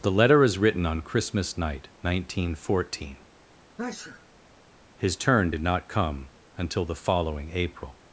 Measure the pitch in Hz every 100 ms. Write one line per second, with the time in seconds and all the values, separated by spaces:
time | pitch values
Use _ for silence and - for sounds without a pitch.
0 | 104 95 120 147 131 95 107 90 87 80
1 | - 117 - 104 90 - 80 71 - -
2 | 87 90 90 - 87 82 - 95 - -
3 | 71 67 - - - - - - 240 220
4 | 160 123 - - - - - - - -
5 | 101 87 - 120 87 78 85 90 - 110
6 | 82 71 67 - - - 87 - 82 82
7 | - 90 80 76 78 90 87 - 71 -
8 | -